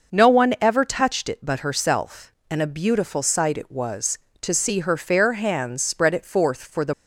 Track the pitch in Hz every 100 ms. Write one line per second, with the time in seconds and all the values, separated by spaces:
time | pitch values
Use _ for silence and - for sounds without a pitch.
0 | _ 185 233 247 247 240 220 233 269 -
1 | 262 - - - 143 135 147 143 - 127
2 | 64 - - _ _ 156 151 147 196 233
3 | 180 147 139 - 156 143 - 131 120 101
4 | - - _ _ - 175 - 196 170 165
5 | - 180 220 220 214 160 123 123 - -
6 | 165 175 - 196 156 131 - - 147 -